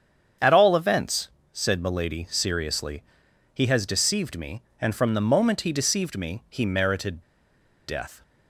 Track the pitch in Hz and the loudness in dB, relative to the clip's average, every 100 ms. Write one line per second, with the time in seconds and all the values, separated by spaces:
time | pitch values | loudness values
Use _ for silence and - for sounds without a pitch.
0 | _ _ _ _ 127 165 208 175 175 196 | _ _ _ _ 6 8 8 6 2 0
1 | - - - _ _ - - 92 90 90 | 0 -6 -6 _ _ -6 -2 0 0 -2
2 | 85 82 82 - 98 85 78 - 73 73 | -4 -4 -6 -4 -2 -2 -4 -6 -8 -12
3 | _ _ _ _ _ - 127 127 95 95 | _ _ _ _ _ -2 0 2 0 -2
4 | - 208 175 85 71 104 _ _ 113 - | 0 -2 -4 -8 -10 -12 _ _ -4 0
5 | 120 107 104 147 233 208 175 143 - 202 | 0 2 2 2 2 0 -2 -2 -2 -2
6 | 180 98 82 101 _ - 104 95 95 98 | -4 -6 -6 -8 _ -4 0 2 2 0
7 | 101 82 _ _ _ _ _ _ - 71 | -4 -8 _ _ _ _ _ _ -8 -8
8 | - - _ _ | -8 -16 _ _